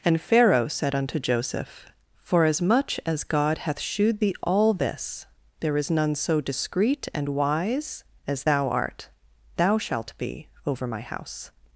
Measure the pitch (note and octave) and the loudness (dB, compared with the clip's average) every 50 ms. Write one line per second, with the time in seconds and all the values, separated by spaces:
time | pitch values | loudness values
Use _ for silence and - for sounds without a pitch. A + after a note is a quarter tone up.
0 | - F3 E3 E3 - - A3+ A#3 B3 G#3+ D3 B2 A#2 D3 - - D#3 C#3 C3+ C#3 | 2 2 2 2 2 4 4 6 6 6 6 4 2 0 -2 -2 -2 0 0 0
1 | C#3 C3 - C3+ - - B2 A#2 A#2+ - - - - - - - - - _ _ | -2 -2 -4 -4 0 0 0 0 0 -2 -6 -6 -8 -10 -14 -20 -20 -20 _ _
2 | _ _ _ _ _ - F#3 E3+ D#3+ D#3 D3+ E3 F3+ F3+ A3 C4+ C#4 - - - | _ _ _ _ _ 0 2 4 4 4 2 2 2 2 2 2 2 -2 -6 -6
3 | - E3 D#3+ D3 - _ - D3 D3 D3+ D#3 - - E3 C#3+ - - - - - | -2 -2 -4 -4 -2 _ 0 2 2 2 0 -2 -2 -6 -4 -4 -6 -6 0 2
4 | G3+ A3 A3 G#3 G#3+ G3+ - - - - F#3 G3+ G#3+ A3 G#3+ E3 C#3 A2 - - | 2 2 2 2 0 -2 0 -2 -2 0 2 4 4 4 2 2 -2 -2 -2 -6
5 | - - - - - _ _ _ _ _ _ _ - D3+ D3 D3 C#3+ - E3 D#3 | -12 -12 -12 -14 -16 _ _ _ _ _ _ _ -2 0 0 0 0 2 2 2
6 | D#3 D3+ D3+ - - - D#3+ D#3 C#3 - C3+ - - - - F3+ G#3 B3 C#4+ - | 2 2 0 -2 0 0 0 0 0 -2 -6 -6 -8 -4 0 0 2 2 0 -2
7 | - - - D3+ C#3+ C#3+ C#3 C#3+ C#3+ C#3+ D3+ D#3+ F3+ G#3 B3 C#4+ D4+ - - - | -4 -6 -4 -4 -4 -2 -2 0 0 0 0 0 0 -2 -2 -4 -4 -8 -14 -16
8 | _ _ _ _ _ - C#3+ C#3 - D#3 D3 C#3+ C#3 B2+ - B2 - - - - | _ _ _ _ _ -6 -6 -2 0 2 2 2 2 0 0 -2 -2 -4 -6 -12
9 | - - _ _ _ _ _ _ _ - - - F3 G3 G#3+ A3 - - C#3 A#2 | -20 -20 _ _ _ _ _ _ _ -8 -2 0 2 2 2 0 0 -2 -4 -4
10 | A2+ - - - A#2 G2 B2 - - - _ - _ D3 C3+ - C3 A#2+ A2+ G#2+ | -4 -8 -8 -6 -6 -6 -6 -10 -12 -16 _ -6 _ -4 -2 -2 -4 -6 -6 -6
11 | A#2 - - - - - - - - - _ _ - _ _ | -8 -8 -10 -10 -10 -12 -14 -14 -16 -18 _ _ -20 _ _